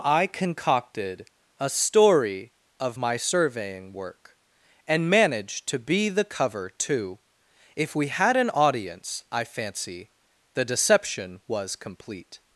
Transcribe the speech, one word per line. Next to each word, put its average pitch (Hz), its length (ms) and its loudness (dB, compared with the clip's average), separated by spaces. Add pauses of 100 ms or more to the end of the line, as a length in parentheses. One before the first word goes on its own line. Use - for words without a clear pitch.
I 156 240 4
concocted 123 1000 -2 (300)
a 139 100 -2
story 127 840 4 (260)
of 123 180 -4
my 120 220 0
surveying 104 760 -2
work, 95 440 -12 (500)
and 165 240 0
managed 151 580 0
to 135 100 -4
be 185 300 0
the 202 160 0
cover 104 440 -4
too. 101 500 -4 (560)
If 151 200 -4
we 147 120 0
had 202 300 2
an 247 120 2
audience 117 840 0
I 120 140 -2
fancy 101 680 -10 (460)
the 127 80 0
deception 113 840 0
was 101 280 -4
complete. - 640 -14 (160)